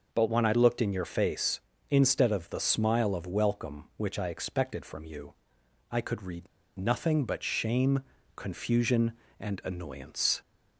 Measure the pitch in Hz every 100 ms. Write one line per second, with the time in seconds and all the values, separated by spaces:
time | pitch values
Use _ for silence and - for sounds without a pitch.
0 | _ - 110 113 113 113 120 - 104 95
1 | 87 - 98 76 - - _ _ _ 139
2 | 135 - 120 101 - 87 - - 110 117
3 | 110 92 87 98 107 - 76 73 - -
4 | 107 - 90 82 - - 131 85 - -
5 | 80 73 71 - _ _ _ _ _ 120
6 | - 107 95 87 - _ _ - 98 117
7 | 165 156 110 90 - - 110 123 131 139
8 | - _ _ - 98 - - 120 120 120
9 | 117 - _ _ 104 98 - 90 78 69
10 | 71 - - - _ _ _